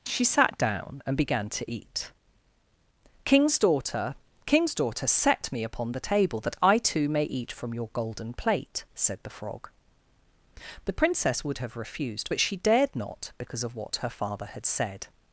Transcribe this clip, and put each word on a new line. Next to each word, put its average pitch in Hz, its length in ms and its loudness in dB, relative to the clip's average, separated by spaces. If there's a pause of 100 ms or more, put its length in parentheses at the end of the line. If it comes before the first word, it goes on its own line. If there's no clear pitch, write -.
She - 180 -2
sat - 340 4
down 117 480 -2
and 135 100 0
began 113 340 2
to - 220 -6
eat. - 400 -6 (1120)
"King's 285 360 6
daughter, 139 560 2 (320)
King's 320 260 4
daughter, 127 320 -2
set - 480 2
me 117 100 -2
upon 117 280 -4
the 127 80 -4
table 202 400 2
that - 200 -4
I 202 200 6
too 151 280 0
may 151 180 2
eat 127 260 -4
from 117 240 -6
your 117 180 -4
golden 113 400 -4
plate," - 520 -2 (100)
said - 260 -2
the - 80 -12
frog. - 400 -10 (1160)
The 196 80 -2
Princess 320 500 2
would 143 160 -2
have 117 180 -6
refused, 113 540 -6
but - 100 -2
she - 160 0
dared 233 400 4
not - 440 -6
because 117 260 -6
of 120 100 -6
what - 220 -6
her 120 140 -4
father 101 360 -4
had - 200 -10
said. 98 420 -4 (240)